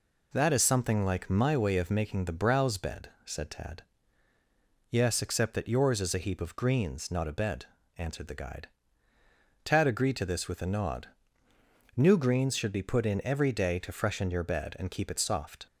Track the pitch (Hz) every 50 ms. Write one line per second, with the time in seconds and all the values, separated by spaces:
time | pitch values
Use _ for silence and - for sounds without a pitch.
0 | _ _ _ _ _ _ - - 147 165 151 117 - - 131 127 120 - 110 107
1 | 98 95 92 90 - - 95 98 120 147 156 131 107 101 95 90 87 - 101 107
2 | 107 - - 98 90 87 82 87 101 113 127 135 135 131 107 95 - 73 - -
3 | - - - _ _ - - - 78 - - - - - 78 - - _ _ _
4 | _ _ _ _ _ _ _ _ _ _ _ _ _ _ _ _ _ _ - 117
5 | 123 117 - - 104 - - - 117 - - 104 - - 113 127 139 135 123 101
6 | 95 85 - 92 85 98 90 - - 80 - - 120 127 131 127 104 78 65 67
7 | - - 90 87 82 76 73 - 107 107 76 64 - - _ _ _ _ _ -
8 | 87 82 - - 76 - 71 69 69 64 - - - _ _ _ _ _ _ _
9 | _ _ _ _ _ _ _ _ _ _ _ _ _ - 151 156 160 139 113 104
10 | 127 135 127 - 98 90 87 82 - - 90 - 87 92 98 107 104 80 62 60
11 | - - _ _ _ _ _ _ _ _ _ _ _ _ _ _ _ _ _ 120
12 | 131 180 214 175 131 123 123 127 131 135 127 - - 107 98 101 92 - - 123
13 | 110 107 101 98 - 123 139 139 147 135 113 107 95 90 87 90 - - - -
14 | - 107 - - 98 90 90 87 82 - 90 76 - - - - 95 90 - -
15 | 98 - 82 - - - 107 78 78 - - _ - _ _ _